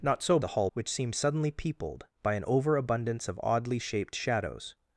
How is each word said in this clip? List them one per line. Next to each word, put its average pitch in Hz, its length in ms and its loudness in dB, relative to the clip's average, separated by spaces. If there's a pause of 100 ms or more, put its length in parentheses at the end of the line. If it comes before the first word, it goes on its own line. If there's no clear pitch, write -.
"Not 123 220 0
so 175 180 6
the - 80 -2
hall 98 240 2
which 113 160 -4
seemed 120 260 -2
suddenly 151 360 0
peopled 82 560 -6 (160)
by 104 120 2
an 101 120 -2
overabundance 120 800 2
of 90 160 -6
oddly 117 360 2
shaped - 360 -2
shadows. 92 600 -2 (220)